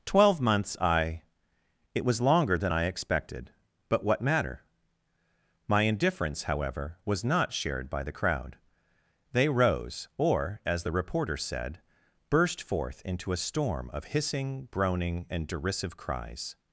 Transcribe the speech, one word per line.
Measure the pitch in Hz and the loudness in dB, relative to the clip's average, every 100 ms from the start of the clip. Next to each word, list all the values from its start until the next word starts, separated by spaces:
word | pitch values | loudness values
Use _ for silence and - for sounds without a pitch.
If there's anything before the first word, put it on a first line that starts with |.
Twelve | - 190 208 175 | 2 6 6 6
months | 120 104 98 - | 4 4 2 0
I | 87 82 80 80 _ _ _ _ _ _ _ | 4 4 2 -4 _ _ _ _ _ _ _
It | - | -2
was | 117 110 | 0 2
longer | 123 165 127 87 | 4 4 4 2
than | 92 | 2
I | 82 | 2
expected, | 87 92 - 82 - 62 - _ _ _ _ | 0 -2 -2 -2 -2 -12 -12 _ _ _ _
but | 113 | 0
what | 104 - | 2 0
matter? | 127 156 76 62 _ _ _ _ _ _ _ _ _ _ - | 2 0 -2 -8 _ _ _ _ _ _ _ _ _ _ 0
My | 104 | 4
indifference, | 110 104 180 185 80 71 | 4 2 0 0 -4 -4
however, | - 73 69 65 73 - | -2 -2 -2 -4 -8 -8
was | - 98 | -2 -2
not | 117 165 - | 0 0 -2
shared | - 80 65 65 | -4 -4 -4 -4
by | 71 | -6
the | 71 | -6
crowd. | - 95 71 64 - _ _ _ _ _ _ _ | -2 0 0 -4 -16 _ _ _ _ _ _ _
They | 123 151 | 0 2
rose, | 123 120 69 60 - - - | 4 4 4 -4 -12 -14 -2
or | 160 92 76 107 | 0 0 -2 -4
as | - 87 | -2 -2
the | 85 | 0
reporter | 87 - 165 120 73 | -2 -2 -4 -2 -4
said,, | - 64 62 82 _ _ _ _ _ | -4 -6 -8 -10 _ _ _ _ _
"burst | 151 170 - | 2 2 -2
forth | - 87 67 - - | -4 -4 -4 -6 -6
into | 90 - | -6 -2
a | 90 | -4
storm | - 151 143 71 62 | -2 -4 -2 -4 -6
of | 69 - | -10 -4
hissing, | 147 147 139 135 135 131 | -4 -2 -4 -6 -8 -6
groaning, | - 95 90 87 85 87 | 0 0 0 -2 -4 -4
and | 87 76 | -6 -4
derisive | 82 85 95 90 - | -4 -4 -4 -8 -8
cries." | - 64 57 60 - - _ | -8 -6 -8 -12 -14 -14 _